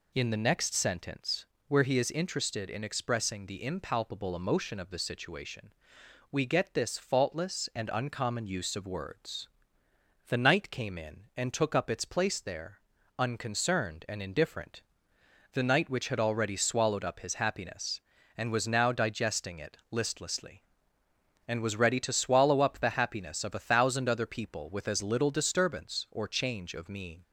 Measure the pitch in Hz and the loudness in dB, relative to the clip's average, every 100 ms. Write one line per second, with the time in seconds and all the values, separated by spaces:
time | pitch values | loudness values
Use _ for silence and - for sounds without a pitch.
0 | _ 127 120 107 117 175 - - 117 87 | _ 0 0 2 2 2 0 0 0 -2
1 | - - - - - _ _ 143 127 127 | -8 -8 -6 -6 -8 _ _ 4 4 2
2 | 120 151 180 143 - 107 95 104 107 - | 2 -2 -2 -2 -2 -4 -6 -6 -6 -6
3 | - 117 - 104 95 95 123 185 - 117 | 0 0 0 -4 -8 -6 -4 -6 -2 -2
4 | 110 98 95 87 92 170 - 101 92 87 | -2 -4 -2 -2 0 0 0 -8 -8 -6
5 | - - - 76 - - - _ _ - | -6 -6 -10 -10 -10 -14 -18 _ _ -20
6 | - - _ 143 127 165 196 151 117 - | -20 -20 _ -2 2 2 2 -2 -2 -4
7 | - 127 139 151 185 - - 117 107 107 | 0 4 4 2 -4 -4 -6 -6 -2 -2
8 | 139 - 123 120 107 92 87 107 95 90 | -4 -2 -2 -2 -4 -4 -4 -6 -6 -6
9 | 71 - - - - _ _ _ _ _ | -6 -12 -12 -12 -12 _ _ _ _ _
10 | _ _ - 120 127 190 - - 107 90 | _ _ -2 4 6 6 2 -8 -6 -6
11 | 78 87 101 - 127 - 151 139 - 113 | -10 -14 -12 -4 -4 0 2 2 0 -4
12 | - - 196 - 104 82 90 101 _ _ | -2 -2 0 -2 -6 -10 -10 -16 _ _
13 | _ - 123 117 113 104 - 180 98 80 | _ -4 -2 -2 -6 -2 0 0 0 -8
14 | - 104 95 95 160 - - - _ _ | -10 -8 -2 2 2 0 -12 -18 _ _
15 | _ _ _ _ _ 135 127 135 160 127 | _ _ _ _ _ -2 4 2 2 -2
16 | - 120 110 110 104 98 - 117 110 101 | -2 2 2 2 0 0 0 4 4 2
17 | 90 - 90 - 110 - 90 - - - | -4 -6 -10 -2 -2 -2 -12 -8 -8 -8
18 | _ _ _ - 117 110 113 117 120 123 | _ _ _ -6 -2 0 2 4 4 2
19 | 113 107 113 - 95 85 76 - _ 113 | 0 0 -2 -2 -6 -10 -14 -16 _ -2
20 | 110 - 85 - - 98 _ _ _ _ | -2 -6 -6 -6 -8 -20 _ _ _ _
21 | _ _ _ _ - 120 110 104 117 127 | _ _ _ _ -6 -2 0 4 4 4
22 | - - - 127 143 139 143 - 120 123 | 0 -2 6 6 8 6 4 2 0 2
23 | 120 107 82 - 104 98 - 117 131 131 | -2 -2 -8 -6 -4 -6 4 6 6 4
24 | 123 117 113 - 107 82 76 98 107 101 | 0 0 -2 -4 -6 -6 -6 -4 -2 -2
25 | 101 123 143 151 - - 180 87 - - | 0 2 2 2 0 2 2 -2 -6 -8
26 | - - 104 - 127 113 87 - 82 101 | -6 -6 -2 -2 -2 -4 -8 -10 -8 -8
27 | 90 82 _ | -8 -12 _